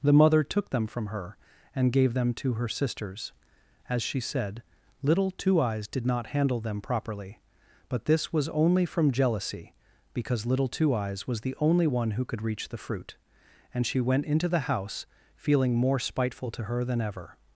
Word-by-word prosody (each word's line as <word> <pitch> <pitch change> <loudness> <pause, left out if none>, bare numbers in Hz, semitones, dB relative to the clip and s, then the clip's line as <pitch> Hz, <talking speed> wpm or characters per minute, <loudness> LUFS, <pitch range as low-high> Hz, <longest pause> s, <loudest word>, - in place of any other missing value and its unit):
The 145 0 +6
mother 155 +1 +8
took 205 +7 -2
them 115 -4 0
from 115 -1 -5
her, 105 -4 -7 0.4
and 125 -2 +3
gave 130 -3 +5
them 120 -1 +1
to 130 0 -1
her 120 +1 -2
sisters, 110 -5 -4 0.5
as 125 -1 0
she 135 - -1
said 115 -2 -3 0.4
little 190 +7 +3
Two 190 -1 +3
Eyes 110 -6 0
did 125 +2 -4
not 120 -2 0
handle 140 -2 +1
them 110 -2 -4
properly, 105 -2 -5 0.5
but 125 -4 -4
this 155 +1 +3
was 155 -1 +1
only 170 +4 +4
from 155 -5 +2
jealousy, 120 -5 -1 0.4
because 120 -1 -2
little 130 +2 +2
Two 145 +3 +2
Eyes 100 -3 -3
was 120 -3 -3
the 130 0 -3
only 165 +2 +5
one 120 -7 +1
who 125 +4 -1
could 115 -2 -6
reach 110 -1 -3
the - - -8
fruit, - - -7 0.6
and 125 0 +1
she 130 +2 +1
went 130 +3 +2
into 160 +4 +1
the 170 -2 +2
house 100 -6 -3 0.3
feeling 130 -4 +3
more 130 +3 +3
spiteful 125 0 -2
to 110 0 -6
her 120 +3 -1
than 120 -1 -1
ever. 100 -5 -6
125 Hz, 190 wpm, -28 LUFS, 110-145 Hz, 0.6 s, mother